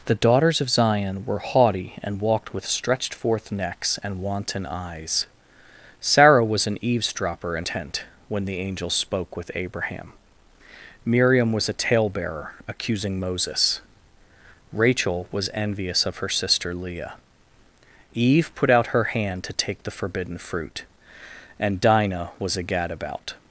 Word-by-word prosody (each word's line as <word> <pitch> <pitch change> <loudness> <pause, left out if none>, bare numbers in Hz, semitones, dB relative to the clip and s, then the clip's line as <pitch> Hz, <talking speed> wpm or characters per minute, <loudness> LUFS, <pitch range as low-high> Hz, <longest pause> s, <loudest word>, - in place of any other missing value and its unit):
The 115 - +3
daughters 135 +8 +5
of 140 - -2
Zion 105 -5 +2
were 105 - -3
haughty 105 -8 +3
and 100 -1 -6
walked 110 0 -1
with - - -7
stretched - - 0
forth 110 -2 -3
necks 90 -4 -2
and 100 -2 -6
wanton 100 0 -5
eyes; 80 -3 -3 0.7
Sarah 145 -4 +8
was 110 -2 +1
an 105 -2 -4
eavesdropper 105 -7 -2
in 80 +2 -5
tent, - - -5 0.2
when 100 -2 -4
the 95 -1 -5
angel 95 -2 -5
spoke 85 - -1
with - - -9
Abraham; 90 +1 -6 0.9
Miriam 125 0 +4
was 110 -1 0
a 105 - -3
talebearer, 110 -5 0 0.2
accusing 100 -4 -4
Moses; 90 -1 +1 0.9
Rachel 110 -6 +1
was 100 -1 -2
envious 100 -4 0
of - - -5
her - - -5
sister 85 - +2
Leah; 90 -1 -9 1.0
Eve 130 +8 +3
put 140 - 0
out 120 -2 +6
her 120 -3 +1
hand 100 -6 -3
to - - -8
take - - -3
the - - -6
forbidden - - -6
fruit, - - -8 0.8
and 100 -3 -1
Dinah 105 -6 +3
was 95 -1 -2
a 90 - -4
gadabout. 85 -3 -5
100 Hz, 140 wpm, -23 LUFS, 90-115 Hz, 1.0 s, Sarah